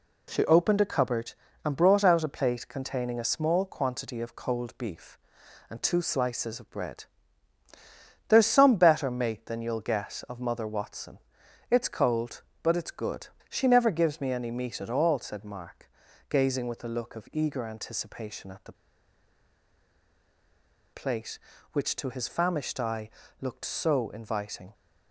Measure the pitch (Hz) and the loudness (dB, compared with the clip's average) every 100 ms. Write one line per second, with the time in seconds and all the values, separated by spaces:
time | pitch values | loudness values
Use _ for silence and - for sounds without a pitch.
0 | _ _ - - - 165 - 202 202 - | _ _ -6 -2 6 6 6 2 2 2
1 | 131 117 - - _ _ 151 139 180 202 | 0 0 -6 -16 _ _ -6 4 4 6
2 | 196 170 156 - 131 123 - 135 131 127 | 6 4 0 0 0 0 -6 -8 -4 -4
3 | 123 120 113 - 156 175 196 - 131 123 | -2 -4 -4 -2 0 0 -2 -4 -4 -4
4 | 117 117 117 - - 123 120 - 117 82 | -8 -6 -6 -6 -2 -2 -4 -6 -6 -6
5 | - - _ _ - - _ 113 - 175 | -16 -20 _ _ -20 -20 _ -6 0 0
6 | 165 139 127 120 113 107 110 104 87 - | 0 0 0 -2 -6 -8 -10 -6 -6 -8
7 | - _ _ _ _ _ _ - - - | -18 _ _ _ _ _ _ -20 -20 -20
8 | - _ _ 220 214 - 269 202 170 151 | -20 _ _ 6 8 6 6 8 6 6
9 | 135 123 120 107 - 117 117 113 107 107 | 0 0 -2 -2 -6 -4 -2 -2 0 0
10 | 101 - - 120 123 120 110 107 104 - | -2 -12 -12 -6 -4 -2 -2 -4 -6 -10
11 | - - _ _ - - _ 240 - - | -14 -18 _ _ -20 -20 _ 0 0 2
12 | 131 117 120 - _ _ 160 170 - - | 2 2 -4 -10 _ _ 0 0 -4 -6
13 | 110 73 - _ _ - 262 247 233 160 | -4 -4 -10 _ _ -2 4 6 4 2
14 | 165 143 135 123 120 120 123 - 101 127 | 0 0 -4 -2 -4 -4 -6 -6 -4 0
15 | 170 135 - 104 104 101 85 - - _ | 2 0 -4 -10 -10 -10 -12 -18 -20 _
16 | _ - _ 143 135 127 120 117 120 117 | _ -20 _ 2 2 0 -4 -6 -4 -6
17 | 113 113 - 151 156 139 113 110 - 120 | -6 -12 -8 -2 -2 -2 -8 -10 -8 -8
18 | - - 107 - 95 95 - - _ _ | -8 -10 -10 -10 -14 -14 -16 -20 _ _
19 | _ _ _ _ _ _ _ _ _ _ | _ _ _ _ _ _ _ _ _ _
20 | _ _ _ _ _ _ _ _ _ - | _ _ _ _ _ _ _ _ _ -8
21 | 139 117 - - - - _ 147 - - | -4 -4 -6 -16 -18 -20 _ -4 -2 -4
22 | 135 127 - - 175 165 - - 113 113 | -6 -6 -6 -2 0 0 -4 -4 -4 -4
23 | 107 - - _ 131 - - - 165 143 | -8 -18 -20 _ -8 -6 -8 -2 2 2
24 | 113 113 110 110 104 - 107 - _ _ | 0 -8 -4 -4 -4 -12 -14 -18 _ _
25 | _ | _